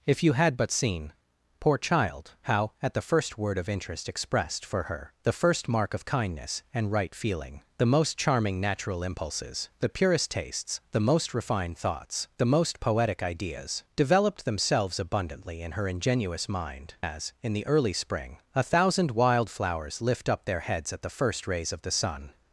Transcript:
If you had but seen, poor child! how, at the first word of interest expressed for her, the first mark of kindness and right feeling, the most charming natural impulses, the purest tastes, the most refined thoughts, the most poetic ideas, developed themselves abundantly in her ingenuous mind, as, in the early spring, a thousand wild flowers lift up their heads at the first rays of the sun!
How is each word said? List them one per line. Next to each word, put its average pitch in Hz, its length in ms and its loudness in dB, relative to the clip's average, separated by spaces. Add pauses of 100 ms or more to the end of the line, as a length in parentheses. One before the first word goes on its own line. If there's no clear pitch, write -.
If 143 160 4
you 156 100 6
had 143 240 4
but 117 140 2
seen, 85 420 -2 (460)
poor 147 180 4
child! - 540 0 (100)
how, 107 300 0 (100)
at 135 140 -2
the 101 80 0
first - 340 0
word 104 220 0
of 87 100 -4
interest 90 400 -6
expressed - 560 -2
for 95 180 -2
her, - 380 -8
the 120 100 2
first - 360 2
mark 110 260 0
of - 120 -6
kindness 90 580 -2 (100)
and 107 180 0
right 101 220 0
feeling, 71 480 -4 (160)
the - 80 4
most 143 320 4
charming 107 420 2
natural 95 440 -2
impulses, - 680 -6 (100)
the - 100 0
purest 185 420 2
tastes, - 580 -6
the 117 100 0
most 131 360 2
refined 95 420 -2
thoughts, - 500 -4 (120)
the 123 80 4
most 151 320 2
poetic 110 420 2
ideas, 85 600 -6 (120)
developed 190 480 4
themselves 107 560 0
abundantly 85 600 -4
in 82 120 -8
her 104 140 -2
ingenuous 92 600 0
mind, 78 500 -6
as, 78 320 -6 (100)
in 110 120 -2
the 107 120 -2
early 139 280 2
spring, 65 460 -6 (140)
a 131 100 2
thousand 175 480 4
wild 120 380 4
flowers 85 520 -4
lift - 260 0
up 110 160 0
their 90 160 0
heads 85 320 -2
at 92 100 -10
the 87 80 -6
first - 380 -2
rays 87 240 -2
of 90 120 -8
the 92 80 -4
sun! 71 420 -4 (200)